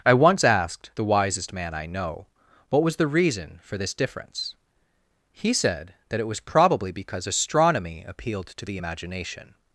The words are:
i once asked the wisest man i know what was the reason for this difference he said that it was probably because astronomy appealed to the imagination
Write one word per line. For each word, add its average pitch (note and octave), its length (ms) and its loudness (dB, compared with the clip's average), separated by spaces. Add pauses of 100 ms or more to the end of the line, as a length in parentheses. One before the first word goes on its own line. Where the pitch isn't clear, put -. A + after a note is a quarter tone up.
i B2+ 120 8
once E3 280 6
asked G2 520 2
the A2+ 80 -4
wisest G2 500 0
man E2+ 220 -6
i D#2 100 -6
know E2+ 420 -8 (420)
what C#3+ 140 4
was E3 120 0
the D#3+ 120 2
reason A2+ 540 0
for - 160 -8
this F#2+ 160 -4
difference - 600 -6 (800)
he A3+ 200 -2
said F2 400 0 (160)
that A2+ 120 -2
it A2 60 -4
was A2 120 -6
probably C#3+ 540 4
because F#2 340 -8
astronomy G2+ 800 0
appealed G2 400 -8
to - 180 -16
the G2+ 120 -8
imagination F2 800 -10 (200)